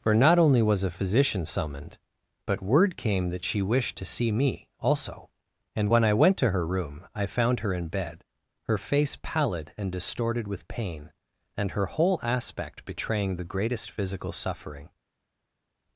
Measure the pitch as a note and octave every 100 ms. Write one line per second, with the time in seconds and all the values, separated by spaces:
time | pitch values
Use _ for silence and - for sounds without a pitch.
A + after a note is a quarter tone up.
0 | A2 A2 C#3 F3 D#3+ B2+ G#2+ G2+ F#2 -
1 | F#2+ A2 C#3+ F#2+ D#2 G2 D#2 C#2+ D2+ -
2 | _ _ _ _ - G2 F#2+ C3+ G3 -
3 | A2+ G2 F2+ F2+ - G#2+ G2 B2 C3 -
4 | G2 - A#2 G#2+ C#3 - _ _ A#2+ D3
5 | - - - _ _ _ _ - G#2 A#2
6 | A2+ G#2+ E3 F#3+ A#2 F2+ E2+ F#2 D#2 C#2+
7 | - G#2+ G2+ - A#2+ B2 G#2+ F2+ E2+ G2
8 | E2+ - _ _ _ _ - G#2+ - C#3+
9 | D3 - - D#3+ C3+ F2 D2+ - G2 F#2
10 | - - A#2 A#2 G2+ G2+ - - G2+ D#2
11 | D2+ _ _ _ _ - G2+ G#2 G2 -
12 | F3 F#3 A#2+ B2 - - D2+ - - F2+
13 | - A2 G2 F2+ F2 F#2+ A2+ A#2+ - -
14 | F#2+ F#2+ F#2 - - F2+ - C#2+ D2 _
15 | _ _ _ _ _ _ _ _ _